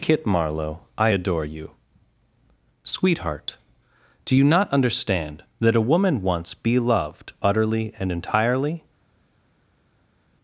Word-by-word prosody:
"Kit 160 -2 +1
Marlowe, 80 -4 -2 0.2
I 110 +1 +4
adore 90 -6 +1
you! 80 +1 -11 1.1
Sweetheart, 85 - -1 0.7
do 130 - +2
you 135 - +6
not 175 +8 +4
understand 95 - 0 0.2
that 115 0 +3
a 115 - +5
woman 165 - +2
wants 85 -3 -2
be 120 +2 0
loved 120 -5 -2
utterly 110 +2 +1
and 95 -1 -2
entirely? 125 - -1
110 Hz, 110 wpm, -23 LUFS, 85-130 Hz, 1.1 s, you